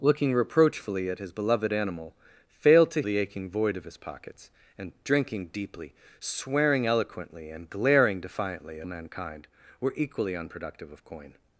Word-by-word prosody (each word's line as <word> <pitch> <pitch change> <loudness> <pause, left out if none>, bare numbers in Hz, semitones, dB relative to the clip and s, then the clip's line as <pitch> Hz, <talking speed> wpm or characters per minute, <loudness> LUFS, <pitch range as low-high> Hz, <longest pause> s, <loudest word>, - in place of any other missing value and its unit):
Looking 145 -2 +3
reproachfully 120 -8 +2
at 90 - -7
his 100 -3 -10
beloved 110 +2 0
animal 95 -7 -4 0.3
failed 160 +2 +7
to 155 -2 0
the 105 -6 -2
aching 100 -1 -4
void 105 +1 -1
of 90 -3 -10
his 85 - -15
pockets, - - -15 0.3
and - - -11
drinking 125 -9 0
deeply, 100 +4 -10 0.2
swearing 140 -2 +1
eloquently 90 -8 -3
and 80 +1 -14
glaring 125 -3 +4
defiantly 90 -4 -8
at 80 - -11
mankind, 85 -3 -11 0.3
were 135 +1 -2
equally 135 -11 -3
unproductive 85 -2 -11
of - - -21
coin. 70 -3 -16
100 Hz, 150 wpm, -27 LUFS, 90-130 Hz, 0.3 s, failed